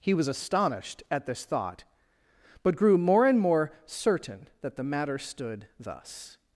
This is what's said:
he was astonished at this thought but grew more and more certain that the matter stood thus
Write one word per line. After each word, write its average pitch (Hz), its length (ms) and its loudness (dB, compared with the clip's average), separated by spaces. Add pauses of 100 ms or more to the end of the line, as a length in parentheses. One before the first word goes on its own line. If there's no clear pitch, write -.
he 190 120 2
was 160 140 2
astonished 139 800 -2
at 143 180 -4
this 123 180 -8
thought 95 380 -6 (800)
but 185 120 2
grew 202 220 6
more 185 280 4
and 262 140 6
more 165 320 2 (140)
certain - 640 -2 (120)
that 135 140 -8
the 131 80 -6
matter 143 340 -4
stood 113 500 -10 (120)
thus - 580 -14 (180)